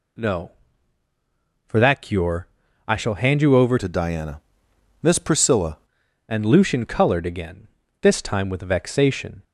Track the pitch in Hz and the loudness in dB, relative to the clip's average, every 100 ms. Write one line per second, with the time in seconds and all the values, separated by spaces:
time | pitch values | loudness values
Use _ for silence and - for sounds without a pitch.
0 | _ - 110 90 - _ _ _ _ _ | _ -6 -4 -4 -6 _ _ _ _ _
1 | _ _ _ _ _ _ _ 110 127 135 | _ _ _ _ _ _ _ 2 2 2
2 | - 101 87 85 - _ _ _ - 110 | -2 -2 -2 -4 -8 _ _ _ -6 -4
3 | 120 95 127 147 151 131 127 123 92 85 | -4 -2 0 2 4 4 4 0 -2 -4
4 | 85 82 78 73 _ _ _ _ _ _ | -4 -4 -8 -12 _ _ _ _ _ _
5 | 151 175 - 160 - 120 82 80 _ _ | -2 0 -2 0 2 0 0 -8 _ _
6 | _ _ _ 110 107 156 196 131 113 - | _ _ _ -4 4 4 4 0 -4 0
7 | 185 87 87 87 82 95 107 _ _ _ | 0 0 -4 -8 -12 -16 -20 _ _ _
8 | 202 196 - 98 98 92 92 90 - - | 2 2 -2 -2 -2 -6 -2 -4 -2 2
9 | 139 - 92 98 _ | 2 0 -12 -16 _